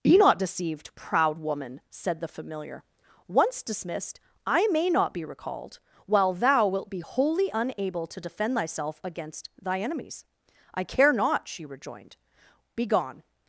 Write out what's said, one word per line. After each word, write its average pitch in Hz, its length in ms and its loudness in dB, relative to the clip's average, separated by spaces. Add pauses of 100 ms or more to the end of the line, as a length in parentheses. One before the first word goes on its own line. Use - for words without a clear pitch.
"Be 302 140 8
not 262 220 8
deceived, 170 560 -6
proud 160 440 0
woman," 143 520 -6
said 170 300 -4
the 160 80 -8
familiar. 151 560 -12 (440)
"Once 277 340 2
dismissed, - 580 -8 (260)
I 330 260 4
may 330 180 2
not 226 240 2
be 165 120 -6
recalled, 131 540 -10 (260)
while 190 280 4
thou 226 340 4
wilt 190 220 -2
be 180 120 -6
wholly 320 540 0
unable 196 540 -2
to - 140 -12
defend 214 360 -4
thyself 156 460 -4
against 160 460 -10 (120)
thy 190 200 -2
enemies." 277 440 -6 (480)
"I 185 100 -4
care 277 300 4
not," 254 340 0
she - 180 -12
rejoined; 127 520 -14 (580)
"begone!" 190 480 0 (260)